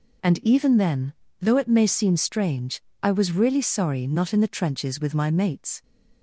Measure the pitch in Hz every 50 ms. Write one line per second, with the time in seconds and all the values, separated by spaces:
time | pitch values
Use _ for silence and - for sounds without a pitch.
0 | _ _ _ _ - 180 175 - - 220 247 277 - 277 254 220 196 170 143 131
1 | 131 135 - _ - - _ _ 180 220 240 277 254 - 233 226 220 202 - -
2 | 214 190 180 160 - - - 220 202 175 139 127 123 127 - - _ - _ _
3 | - 202 196 196 202 175 170 185 220 254 262 285 247 - - - 185 156 139 131
4 | 127 131 151 175 180 - - 208 214 214 - - 185 156 139 - - 135 131 143
5 | 147 147 143 151 151 151 160 180 202 190 139 - _ - - - _ _ _ _
6 | _ _ _ _